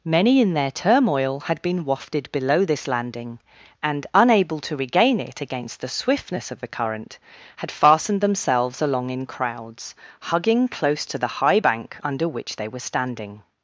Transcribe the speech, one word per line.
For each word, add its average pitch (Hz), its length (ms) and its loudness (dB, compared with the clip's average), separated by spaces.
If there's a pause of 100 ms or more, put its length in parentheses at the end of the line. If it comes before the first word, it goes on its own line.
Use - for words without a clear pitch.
Many 208 360 4
in 190 140 2
their 139 160 0
turmoil 143 680 2
had 165 200 -4
been 175 240 -2
wafted 135 460 -2
below 143 340 2
this 156 220 -2
landing, 120 500 -6 (460)
and 147 320 -4
unable 196 460 6
to - 140 -6
regain 175 440 2
it 131 220 -10
against 131 380 -8
the - 160 -8
swiftness - 540 -4
of 120 100 -10
the 120 80 -10
current, 110 520 -6 (380)
had - 140 -8
fastened 160 480 4
themselves 127 640 0
along 127 300 -2
in 131 160 -6
crowds, 117 680 -8 (280)
hugging 226 460 2
close 151 380 -2
to - 140 -6
the 120 220 -2
high 160 180 4
bank 117 440 0
under 143 260 -2
which 127 300 -6
they 107 100 -6
were 123 160 -8
standing. 113 600 -6 (220)